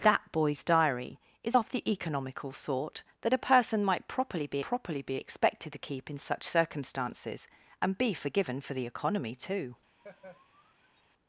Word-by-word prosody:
That 215 -1 +5
boy's 150 -2 +2
diary 155 -7 +3 0.2
is 230 +2 +1
of 250 -1 +4
the 245 -3 0
economical 140 -8 -3
sort 140 +1 -3 0.2
that 230 - +1
a 255 - +3
person 230 -5 +6
might 190 -2 +1
properly 185 - -2
be 140 -1 -2
properly 165 - -3
be 135 -1 -4
expected 155 +3 +1
to 145 - -9
keep 140 +1 -7
in 145 - -7
such - - -2
circumstances 140 -6 0 0.3
and 190 +1 +1
be 240 -5 +2
forgiven 145 -3 -1
for 140 - -7
the 130 -2 -3
economy, 120 - -2
too. 130 -3 -4
155 Hz, 155 wpm, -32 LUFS, 135-205 Hz, 0.3 s, person